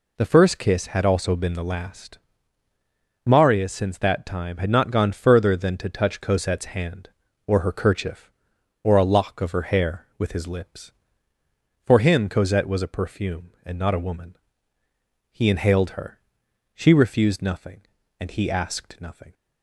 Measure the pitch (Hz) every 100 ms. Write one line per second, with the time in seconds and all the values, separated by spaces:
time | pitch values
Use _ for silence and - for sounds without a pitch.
0 | _ - 120 156 185 - - 90 - 95
1 | 98 92 - 87 90 87 87 87 95 -
2 | - - _ _ _ _ _ _ _ _
3 | _ _ 123 131 151 104 95 - 98 92
4 | 98 - - 92 87 87 95 120 117 117
5 | 104 - 131 120 104 92 95 92 95 -
6 | 101 - - 95 - 90 - 95 87 92
7 | - _ _ _ - 101 92 - 110 92
8 | 80 - _ _ _ _ _ _ 110 101
9 | 92 101 98 - 90 90 - 98 85 82
10 | _ _ 90 87 87 87 85 - - _
11 | _ _ _ _ _ _ _ _ - 120
12 | 135 160 101 104 95 101 90 95 92 -
13 | 90 - 98 85 87 _ - 87 95 92
14 | 90 85 85 _ _ _ _ _ _ _
15 | _ _ _ _ 113 95 104 98 95 -
16 | - _ _ _ _ _ _ - 160 160
17 | 120 - 107 98 98 87 92 101 _ _
18 | _ _ 92 - 98 92 85 - _ -
19 | 85 - - _ _ _